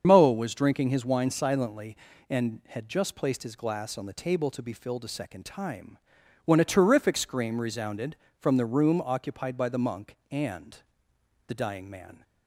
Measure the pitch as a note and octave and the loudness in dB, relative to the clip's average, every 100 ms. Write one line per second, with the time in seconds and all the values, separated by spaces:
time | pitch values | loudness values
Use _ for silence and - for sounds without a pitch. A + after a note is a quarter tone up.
0 | F3+ G3 C#3+ A2 A#2 - C#3+ C#3 C3 C3 | 8 8 8 4 -4 0 0 2 0 0
1 | A#2+ B2+ B2+ - C#3 C#3 A#2+ G#2 A2 A2 | 0 0 0 -2 -2 0 -2 -6 -12 -14
2 | - - _ C3 A#2+ A2 _ B2 A2 F3+ | -20 -20 _ -2 -2 -4 _ -14 -6 -4
3 | F#3+ - C#3+ C3 A#2 G#2+ A2+ G#2+ G#2+ - | -4 -4 -4 -4 -10 -6 -6 -4 -8 -10
4 | G2+ - E3+ F3+ D3 - A#2+ A2 B2 B2 | -10 -8 -4 -2 -2 -6 -12 -10 -8 -8
5 | A2+ - F2 F#2 - - G3 G2+ E2 G2+ | -8 -12 -12 -14 -14 -10 -10 -10 -16 -20
6 | _ _ _ _ - D#3+ E3 G3+ F#3 C#4 | _ _ _ _ 4 4 6 6 6 6
7 | G3+ D3+ - C3 A2+ A#2 A#2 A2+ G#2+ G#2 | 4 -2 -6 -4 -4 -4 -4 -4 -6 -6
8 | C3+ - _ _ D3+ C3 A2+ C3 D3+ E3+ | -8 -10 _ _ 2 2 2 4 4 2
9 | B2+ B2+ - - C3+ B2+ B2 B2 B2 F#2+ | -2 -4 -6 -8 -8 -4 -2 0 -2 -4
10 | G#2 _ _ C#3+ C#3+ F2 A2 - _ _ | -14 _ _ -6 -4 -6 -14 -20 _ _
11 | _ _ _ _ _ A#2 A2+ G2 G2 G2 | _ _ _ _ _ -6 -6 -6 -12 -16
12 | F2 E2+ _ _ | -18 -20 _ _